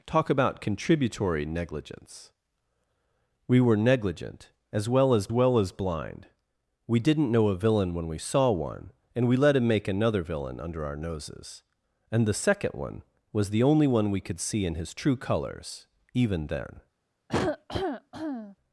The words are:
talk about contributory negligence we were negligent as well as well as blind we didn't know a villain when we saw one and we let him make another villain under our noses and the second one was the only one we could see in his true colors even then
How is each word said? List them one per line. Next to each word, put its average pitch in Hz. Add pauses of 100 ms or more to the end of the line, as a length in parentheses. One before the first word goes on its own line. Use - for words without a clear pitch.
talk 160
about 131
contributory 104
negligence 78 (1160)
we 127
were 117
negligent 104 (200)
as 104
well 131
as 101
well 123
as 95
blind 73 (600)
we 117
didn't 151
know 110
a 95
villain 101
when 82
we 80
saw 131
one 64 (220)
and 120
we 123
let 139
him 120
make 110
another 104
villain 69
under 80
our 71
noses - (480)
and 113
the 104
second -
one 57 (300)
was 101
the 107
only 151
one 107
we 98
could 87
see 104
in 80
his 80
true 139
colors 67 (260)
even 98
then - (1900)